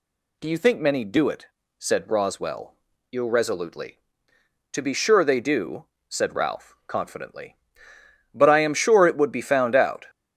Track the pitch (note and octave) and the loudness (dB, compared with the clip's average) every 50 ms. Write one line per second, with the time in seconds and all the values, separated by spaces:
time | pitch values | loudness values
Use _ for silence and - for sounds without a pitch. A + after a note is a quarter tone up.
0 | _ _ _ _ _ _ _ _ - D#3 D#3+ D#3+ - A#3+ A#3 - D3+ C#3+ C#3 C3 | _ _ _ _ _ _ _ _ -8 -8 -6 0 0 0 0 2 0 0 0 0
1 | A2+ G2 G2 D3+ D3 A2 D2 - - _ _ _ _ _ _ _ - - A2 F#2+ | -6 0 0 2 2 2 -2 -6 -14 _ _ _ _ _ _ _ -4 -2 -2 -2
2 | F2+ G2 A2 G#2 G2 G2 F2+ - E2+ D#2+ C2 - - - _ _ _ _ _ _ | -2 -2 -2 0 0 -2 -4 -6 -8 -8 -8 -10 -14 -18 _ _ _ _ _ _
3 | _ _ - B2 B2 A#2 A2+ A#2+ A2 A2 G2+ F2 F2 E2 - D#2 C2 - _ _ | _ _ -8 -8 -4 0 0 0 0 -2 -4 -6 -8 -12 -10 -14 -16 -16 _ _
4 | _ _ _ _ _ _ _ _ _ _ _ _ _ _ - D3+ C3 C#3 B2+ - | _ _ _ _ _ _ _ _ _ _ _ _ _ _ -10 -8 -6 -6 -6 -4
5 | - - A3 G3 D#3+ C3+ C3+ B2 G#2+ C#3 D3+ A#2 F2 B1+ D#2 B2+ _ _ _ _ | 2 2 4 4 4 2 0 0 0 -2 -2 -2 -4 -6 -10 -14 _ _ _ _
6 | _ _ - - A2 F#2 - - D#2+ C2+ G1+ - - _ _ _ _ - - G#2 | _ _ -6 -4 -4 -4 -2 -4 -4 -4 -4 -10 -16 _ _ _ _ -8 -8 -8
7 | F2 - - D#2 C2+ - _ - C#2 C#2+ _ _ _ _ _ _ - - - - | -8 -8 -12 -16 -16 -16 _ -18 -18 -18 _ _ _ _ _ _ -20 -20 -20 -20
8 | _ _ _ _ _ _ _ A2+ C#3 D3 D3 D#3 D#3 D3+ C#3+ - - A#3 A3 G3+ | _ _ _ _ _ _ _ 4 4 6 6 4 2 0 -2 -2 2 4 6 6
9 | F3+ E3+ D3+ C#3 D3 B2+ A2+ B2+ - - C#3 C3+ B2+ A#2+ A2+ C3 A2 D2+ - - | 6 6 4 2 -2 0 0 -8 -2 0 0 0 2 4 4 4 4 2 -2 -10
10 | - - _ _ _ _ _ | -16 -20 _ _ _ _ _